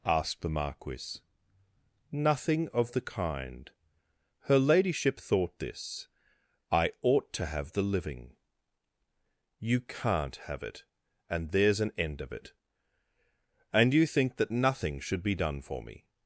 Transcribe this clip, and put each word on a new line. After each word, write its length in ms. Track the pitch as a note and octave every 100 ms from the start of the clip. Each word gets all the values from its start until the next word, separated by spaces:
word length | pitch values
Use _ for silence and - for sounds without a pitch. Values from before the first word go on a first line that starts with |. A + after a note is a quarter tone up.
asked 360 | - D#2+ - -
the 80 | E2
Marquis. 680 | D#2 D2 - C#2+ B1+ - - _ _ _ _ _ _ _ _ _
"Nothing 560 | D3 D3 C#3+ - D#3+ E3
of 220 | A#2 A#2
the 80 | B2+
kind. 720 | - - E2+ C#2+ C2 B1+ C2+ _ _ _ _ _ _ _
Her 140 | - C#3
ladyship 640 | C3+ F3 F#3+ E3 C#3+ -
thought 380 | - G2 F2 _
this 480 | C2 - - - - _ _ _ _ _ _
I 200 | E2+ E2 -
ought 300 | B2 C#3 -
to 120 | - D#2
have 260 | D2+ D2
the 120 | G2+
living." 540 | G2+ G2 D#2+ B1+ A#1+ _ _ _ _ _ _ _ _ _ _ _ _ _
"You 220 | A2+ B2
can't 560 | - - A#2+ F2 C#2+ -
have 260 | - C2+
it; 220 | A1+ - _ _ _ _ _
and 220 | E2+ D#2+
there's 300 | F#2+ G#2 G2+
an 120 | G#2+ -
end 240 | D#2+ C#2+
of 100 | C2+
it." 220 | A#1 - _ _ _ _ _ _ _ _ _ _ _ _
"And 200 | G#2+ A#2+
you 140 | D3
think 320 | D#3+ D3 C3 -
that 140 | G#2+
nothing 480 | A#2+ C3 C3+ E2 D2
should 240 | - F#2
be 120 | G2+
done 260 | F2+ D#2+ C#2+
for 220 | - C2
me?" 240 | A1+ G#1+ _ _